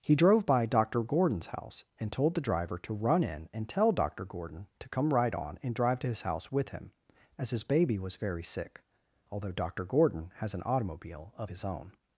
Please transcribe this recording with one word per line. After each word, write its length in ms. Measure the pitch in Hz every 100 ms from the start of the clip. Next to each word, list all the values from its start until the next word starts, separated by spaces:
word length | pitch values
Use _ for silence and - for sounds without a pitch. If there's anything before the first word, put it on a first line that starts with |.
He 120 | -
drove 320 | 147 175 220 196
by 180 | 127
Doctor 380 | 113 120 110 123
Gordon's 440 | 113 156 185 95 -
house 360 | - - - - _
and 120 | 107
told 220 | - 151
the 80 | 170
driver 380 | 139 87 87 98
to 140 | -
run 300 | 107 113 175
in 260 | 117 76 80
and 160 | 113 110
tell 220 | - 226
Doctor 340 | 175 76 -
Gordon 400 | 95 90 85 80 101 _
to 100 | -
come 240 | - 151
right 200 | 135 120
on 260 | - 76 80
and 140 | 127
drive 240 | 117 120 127
to 80 | 131
his 140 | 113
house 300 | 90 82 -
with 180 | 135 135
him, 220 | - - _ _ _ _ -
as 140 | 131
his 120 | 117
baby 360 | - 147 160 101
was 160 | 95 -
very 260 | 104 85
sick, 380 | 82 - 85 - _ _ _ _ _
although 220 | 101 101
Doctor 340 | 90 85 -
Gordon 460 | 92 135 160 82 87 -
has 180 | 110
an 80 | 92
automobile 680 | - 131 101 76 82 78 82 -
of 140 | 104
his 160 | 90
own. 280 | 98 90 101 _ _